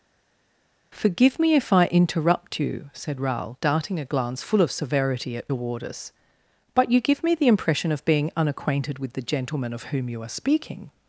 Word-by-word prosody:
"Forgive 250 - +3
me 320 -1 +5
if 260 -8 +2
I 180 -2 +7
interrupt 175 0 +2
you," 145 -1 -4
said 145 -4 -7
Raoul, 125 -3 -4
darting 160 +4 0
a 145 - -5
glance 125 -2 -3
full 215 -2 +2
of 165 -8 +3
severity 135 -3 -2
at 120 - -9
De 140 - -2
Wardes; 120 -1 -7 0.6
"but 255 -1 +4
you 250 +1 +6
give 285 +6 +1
me 335 0 +2
the 305 -3 +1
impression 170 -8 +3
of 150 - -4
being 155 0 +2
unacquainted 145 -2 -2
with 135 -3 -7
the 130 - -6
gentleman 130 -1 -4
of 120 +5 -9
whom 130 -3 -3
you 115 -1 -7
are - - -10
speaking." 300 - -2
150 Hz, 185 wpm, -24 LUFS, 130-185 Hz, 0.6 s, I